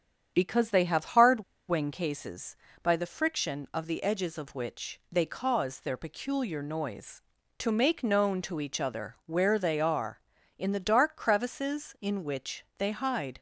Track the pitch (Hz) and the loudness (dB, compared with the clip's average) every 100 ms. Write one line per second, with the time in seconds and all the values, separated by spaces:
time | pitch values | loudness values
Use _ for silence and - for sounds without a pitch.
0 | _ _ _ - 185 233 226 190 175 165 | _ _ _ -2 2 0 4 2 4 0
1 | - 233 240 247 - _ - 170 147 139 | 4 8 8 6 -4 _ -2 0 0 -2
2 | 165 147 113 87 - - - - 175 165 | -4 -4 -8 -10 -14 -18 -20 -4 2 2
3 | 175 - 320 - - 143 143 160 160 165 | 0 -2 -2 0 -4 -4 -6 -6 -4 -2
4 | - 202 175 160 139 135 120 - - - | 0 0 -2 -4 -8 -6 -6 -6 -12 -12
5 | _ 180 160 - 262 233 131 - 151 127 | _ -2 -2 -2 0 0 -2 -4 -6 -6
6 | 156 - - 277 233 151 147 156 139 101 | -6 -8 -4 -2 -2 -4 -4 -4 -4 -6
7 | - - _ _ _ _ 233 220 277 330 | -14 -20 _ _ _ _ -2 2 2 2
8 | 226 202 202 185 180 165 143 - 135 113 | 2 2 2 0 -4 -4 -4 -2 -2 -4
9 | 107 - - 165 190 214 180 156 156 147 | -8 -12 -2 2 4 2 2 2 2 0
10 | 110 - _ _ _ - 196 202 185 226 | -2 -8 _ _ _ -6 -2 -2 4 4
11 | 302 - - 208 240 - 277 294 - - | 4 0 2 2 2 -4 -4 -4 -8 -6
12 | 202 202 151 139 - - _ _ 202 208 | -4 -2 -2 -4 -6 -12 _ _ -4 -2
13 | 269 240 139 123 | -2 -2 -4 -6